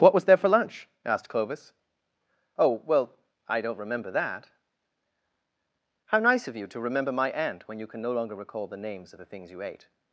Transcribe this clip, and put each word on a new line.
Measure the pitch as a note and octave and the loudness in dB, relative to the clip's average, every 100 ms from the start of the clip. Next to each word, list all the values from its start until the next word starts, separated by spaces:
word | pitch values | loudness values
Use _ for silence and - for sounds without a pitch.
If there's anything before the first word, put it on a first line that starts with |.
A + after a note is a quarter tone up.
"What | F3 | 8
was | F#3+ | 6
there | F3+ F#3 | 6 6
for | G3 | 6
lunch?" | G#3+ A3 - - _ | 4 2 -10 -20 _
asked | A#2+ G#2+ - | -2 -2 -2
Clovis. | A#2+ G#2+ D3+ - _ _ _ _ _ _ _ _ - | -4 -4 -6 -14 _ _ _ _ _ _ _ _ 2
"Oh, | D#3 A2+ D#3 | 2 2 0
well, | D3+ A#2+ _ _ _ - | 0 0 _ _ _ -4
I | A#2 | -2
don't | A2 G#2 | -2 -6
remember | G#2 A#2+ F#2+ | -6 -6 -4
that," | A#2+ D#3+ F#2+ - _ _ _ _ _ _ _ _ _ _ _ _ _ _ _ | -4 -4 -8 -14 _ _ _ _ _ _ _ _ _ _ _ _ _ _ _
"How | _ G#3+ | _ 2
nice | A#3 B3+ C#3+ | 4 2 -2
of | |
you | A2+ | -10
to | G2 A#2+ | -10 -6
remember | A#2+ C3+ C3+ | -2 0 0
my | B2+ C3 | 0 -2
aunt | D3 D#3 - - | -2 -6 -6 -12
when | A2 | -12
you | |
can | A2 A2+ | -10 -6
no | A#2 | -4
longer | A#2+ A#2 | -2 -4
recall | G2+ G2+ A2+ | -8 -10 -8
the | G2 G2 | -8 -8
names | G#2+ G2 F2 | -8 -10 -14
of | F2 | -20
the | |
things | F2+ G2 F2 | -16 -16 -16
you | F2+ | -12
ate. | G2 - _ _ _ | -12 -12 _ _ _